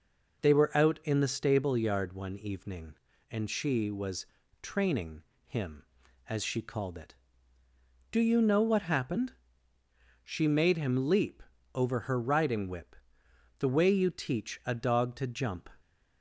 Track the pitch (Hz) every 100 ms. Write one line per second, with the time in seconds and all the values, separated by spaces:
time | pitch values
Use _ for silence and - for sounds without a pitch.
0 | _ _ _ _ 147 147 147 147 156 160
1 | - 143 139 - 143 139 139 123 110 101
2 | 92 95 95 98 104 95 - 90 80 -
3 | _ _ _ 113 107 - 151 120 104 101
4 | 98 90 - _ _ _ - - 196 131
5 | 82 78 _ _ _ 120 90 76 _ _
6 | _ _ - 110 - 113 - 110 95 82
7 | - - _ _ _ _ _ _ _ _
8 | _ 226 226 233 220 208 226 214 165 147
9 | 127 180 254 - _ _ _ _ _ _
10 | _ _ - - 156 147 175 165 139 127
11 | 135 202 139 - - _ _ - 127 123
12 | - 127 120 151 156 110 95 87 - -
13 | _ _ _ _ _ _ 139 135 185 202
14 | 180 - - 117 - - - 120 127 120
15 | 123 120 131 120 123 90 - - _ _
16 | _ _